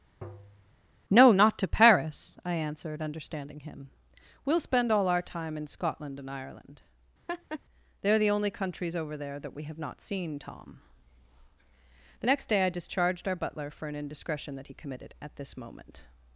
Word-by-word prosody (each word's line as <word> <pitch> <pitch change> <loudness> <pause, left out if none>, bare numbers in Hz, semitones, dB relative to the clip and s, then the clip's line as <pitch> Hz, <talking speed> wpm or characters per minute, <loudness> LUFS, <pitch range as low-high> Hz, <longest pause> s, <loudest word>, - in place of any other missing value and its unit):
"No, 245 +4 +11
not 210 +2 +6
to 190 - 0
Paris," 210 -9 +6
I 175 0 -2
answered, 155 0 -5
understanding 150 -1 -7
him. 140 -2 -14 0.5
"We'll 320 +5 +2
spend 245 -6 +1
all 200 -3 +3
our 175 0 +2
time 165 -3 -7
in 150 0 -6
Scotland 150 -3 -5
and 135 -1 -10
Ireland. 135 -1 -12 1.2
They're 215 +2 +4
the 210 -1 +4
only 205 0 +1
countries 180 -4 -5
over 155 -3 -4
there 145 -1 -8
that - - -11
we 150 - -8
have 155 +1 -11
not 150 -4 -8
seen, 175 -7 -4
Tom." - - -15 1.4
The 235 - -3
next 270 0 +2
day 195 -3 +4
I - - +2
discharged 180 +1 -1
our 185 -1 -1
butler 150 -4 -6
for 150 +1 -10
an 150 - -7
indiscretion 145 -1 -6
that 135 +1 -12
he - - -15
committed 135 -5 -11
at 150 - -13
this 140 -2 -10
moment. 120 -2 -15
160 Hz, 165 wpm, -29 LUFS, 145-195 Hz, 1.4 s, No